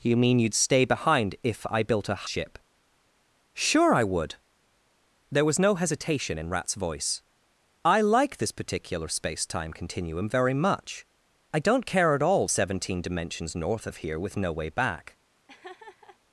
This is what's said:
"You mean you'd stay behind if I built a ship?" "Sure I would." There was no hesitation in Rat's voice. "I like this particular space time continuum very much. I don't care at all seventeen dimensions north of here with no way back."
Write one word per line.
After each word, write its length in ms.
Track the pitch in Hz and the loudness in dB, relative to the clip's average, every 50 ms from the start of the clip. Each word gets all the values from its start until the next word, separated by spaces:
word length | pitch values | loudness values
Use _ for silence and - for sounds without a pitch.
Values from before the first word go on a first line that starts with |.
"You 160 | - 120 117 | 2 2 4
mean 220 | 120 123 123 123 123 | 6 6 6 6 6
you'd 160 | 113 110 - | 4 4 2
stay 300 | - - - 139 131 127 | 0 2 4 4 4 4
behind 500 | 113 120 - - 160 156 135 107 95 90 - - | 4 2 0 2 2 2 4 2 -2 -4 -2 -2
if 220 | 120 101 - - - | -2 -2 -2 -6 -2
I 140 | 98 113 110 | 0 0 2
built 260 | - 117 104 - - | 2 0 0 0 -2
a 160 | 101 - - | -4 -4 -6
ship?" 340 | - - 87 78 - _ - _ _ _ _ _ _ _ _ _ _ _ _ _ _ _ _ _ _ _ | -6 -4 -6 -6 -6 _ -20 _ _ _ _ _ _ _ _ _ _ _ _ _ _ _ _ _ _ _
"Sure 400 | - - - - 302 339 330 240 | -4 -2 2 4 4 6 6 6
I 100 | 135 117 | 4 4
would." 320 | 98 92 85 78 - - _ _ _ _ _ _ _ _ _ _ _ _ _ _ _ _ _ _ _ | 2 2 0 -2 -4 -8 _ _ _ _ _ _ _ _ _ _ _ _ _ _ _ _ _ _ _
There 160 | 135 147 151 | 0 2 2
was 140 | 156 143 - | 2 2 4
no 160 | 185 202 208 | 4 4 4
hesitation 640 | 165 180 165 151 - - - 156 131 - - 82 78 | 2 0 -2 -2 -4 -2 -2 -2 -2 -2 -4 -4 -4
in 100 | 78 82 | -4 -4
Rat's 240 | 92 87 - - - | -4 -4 -4 -4 -4
voice. 480 | 104 95 85 78 67 - - - - _ _ _ _ _ _ _ _ _ _ _ _ _ | -4 -4 -4 -4 -4 -4 -6 -6 -6 _ _ _ _ _ _ _ _ _ _ _ _ _
"I 160 | 165 185 220 | 2 4 4
like 360 | 214 208 214 247 285 277 - | 4 4 4 4 2 0 -2
this 140 | - 117 - | -4 -4 -4
particular 560 | - - 110 - 101 87 - - 92 82 80 | -4 -8 -6 -6 -6 -6 -6 -6 -6 -6 -4
space 380 | 78 - - - 82 80 - - | -6 -6 -6 -6 -6 -6 -6 -8
time 280 | _ - 92 80 80 80 | _ -6 -6 -6 -6 -8
continuum 540 | - 87 85 - 104 87 82 78 85 101 | -10 -10 -8 -6 -6 -6 -4 -4 -4 -4
very 280 | 107 - 127 127 127 131 | 0 0 2 2 2 0
much. 500 | 139 165 196 156 - _ - - - - _ _ _ _ _ _ _ _ _ - | 0 0 0 0 -2 _ -14 -16 -16 -18 _ _ _ _ _ _ _ _ _ -4
I 60 | 160 | 0
don't 260 | - 196 240 269 - | 2 2 2 2 0
care 300 | - - 190 175 160 143 | 0 2 2 4 4 4
at 80 | 135 147 | 2 2
all 240 | 170 196 165 104 90 | 2 4 2 2 0
seventeen 500 | - - 98 87 95 90 - - 95 90 | 0 0 0 0 -2 -4 -2 -4 -4 -4
dimensions 560 | 82 90 90 85 82 82 - - 82 80 - | -2 -2 -4 -4 -4 -6 -6 -8 -8 -6 -4
north 320 | - 80 87 113 110 - | -4 -2 -2 -2 -4 -6
of 100 | - - | -12 -10
here 220 | - - 80 78 80 | -8 -8 -6 -4 -4
with 160 | 95 101 - | -6 -6 -4
no 160 | 104 98 87 | -2 -2 -2
way 160 | 78 80 78 | -2 -4 -6
back." 500 | 80 - 113 127 117 85 71 - - _ _ _ _ _ _ _ _ - _ - 370 370 _ 440 440 - _ - 403 370 _ _ _ | -4 -2 -2 -2 -2 -4 -6 -14 -20 _ _ _ _ _ _ _ _ -20 _ -18 -18 -18 _ -20 -20 -20 _ -20 -20 -20 _ _ _